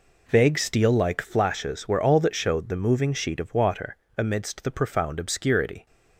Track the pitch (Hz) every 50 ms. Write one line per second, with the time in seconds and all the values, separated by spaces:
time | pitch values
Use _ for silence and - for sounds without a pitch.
0 | _ _ _ _ _ _ - 113 120 147 151 - - - - 113 110 113 123 117
1 | 92 87 87 - - - - 110 104 92 87 - - 71 71 - - - 101 95
2 | - 131 147 156 160 - - - - - 80 80 80 - 92 90 95 113 127 127
3 | 139 139 139 - - - 80 80 82 - - 117 117 101 90 - - - - _
4 | _ _ _ - 110 110 104 104 101 - - - - 139 - - 139 - - -
5 | 85 76 78 80 87 - - - - 135 123 95 67 - - - - _ _ _
6 | _ _ _